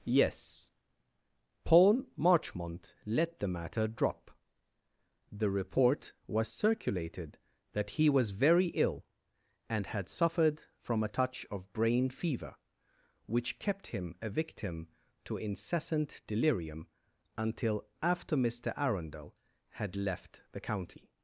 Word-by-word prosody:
Yes; - - +2 0.9
Paul 200 +9 +7
Marchmont 90 - +1
let 165 +10 0
the 100 - -2
matter 90 +5 -2
drop. 110 0 -2 1.0
The 105 -1 0
report 125 +8 +2
was 110 +1 0
circulated 90 - -1 0.4
that 105 -1 -2
he 155 +4 +4
was 130 -7 +3
very 165 - +5
ill, - - 0 0.6
and 110 -4 -1
had 100 -4 -4
suffered 165 -3 +2
from 115 -2 -1
a 110 - -1
touch 130 +3 -2
of 95 -1 -8
brain 120 +4 +2
fever, 135 0 -4 0.7
which 120 +2 -1
kept 195 -1 -2
him 90 -3 -5
a 110 - -3
victim 100 - -4 0.4
to - - -4
incessant 150 - 0
delirium 90 - 0 0.5
until 110 -1 -1 0.2
after 175 -3 +1
Mister 120 -1 0
Arundel 85 - -3 0.4
had 100 -1 -5
left 95 -3 -4
the - - -7
county. 95 -5 -6
110 Hz, 115 wpm, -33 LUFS, 100-150 Hz, 1.0 s, Paul